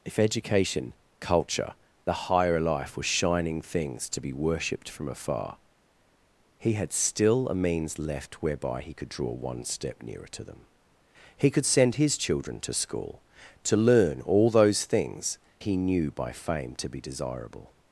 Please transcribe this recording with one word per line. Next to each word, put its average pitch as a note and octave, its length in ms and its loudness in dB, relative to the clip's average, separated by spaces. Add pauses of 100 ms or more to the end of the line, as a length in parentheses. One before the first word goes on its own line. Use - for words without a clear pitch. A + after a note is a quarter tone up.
If - 140 -6
education, G2+ 760 0 (240)
culture, - 560 0 (300)
the - 220 -4
higher F2+ 320 4
life D#2 380 -2
were - 200 -2
shining E2+ 440 0
things C#2+ 480 -6
to - 120 -6
be C2 120 -6
worshipped D#2 560 -4
from - 180 -10
afar, A1 520 -6 (1000)
he A#2 160 0
had G2+ 180 -4
still A#2 560 2
a - 80 -2
means E2 440 0
left D2+ 420 -6
whereby C2+ 400 -4
he D2+ 120 -14
could C2+ 160 -10
draw B1+ 220 -4
one B1 320 -8
step - 380 -8
nearer G1+ 300 -12
to - 120 -14
them. - 220 -18 (720)
He C#3+ 140 6
could C#3+ 140 2
send B2+ 300 6
his D3 220 2
children C2+ 440 -2
to - 120 -6
school, G1+ 500 -6 (400)
to - 140 2
learn G#2+ 440 6
all G2+ 280 6
those G#2+ 360 6
things B1+ 540 -2 (200)
he G2 180 -2
knew F#2 340 2
by B1 200 -6
fame C#2 440 -6
to - 140 -8
be C2+ 120 -10
desirable. B1 720 -10 (180)